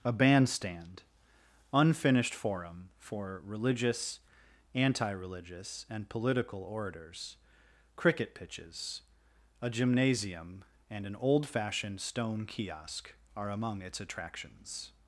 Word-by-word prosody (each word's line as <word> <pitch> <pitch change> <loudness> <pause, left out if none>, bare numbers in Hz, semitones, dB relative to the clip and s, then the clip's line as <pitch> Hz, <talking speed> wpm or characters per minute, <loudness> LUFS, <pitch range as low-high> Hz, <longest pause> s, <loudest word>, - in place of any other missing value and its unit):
A 120 - +2
bandstand, 110 -9 +5 0.7
unfinished 140 -4 +6
forum 90 -3 -5
for 95 -3 -8
religious, 120 +2 0 0.5
anti 130 -4 +3
religious 90 -1 -9
and 105 -2 -7
political 115 -4 0
orators, 90 -6 -8 0.6
cricket - - +3
pitches, 85 -1 -8 0.6
a 120 - -1
gymnasium, 115 -8 +2 0.3
and 105 -2 -8
an 100 +1 -8
old 145 +4 +4
fashioned 105 -5 -2
stone 110 0 -2
kiosk 90 - -7 0.2
are 100 0 -5
among 105 -1 -4
its 90 0 -7
attractions. - - -9
105 Hz, 100 wpm, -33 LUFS, 95-120 Hz, 0.7 s, unfinished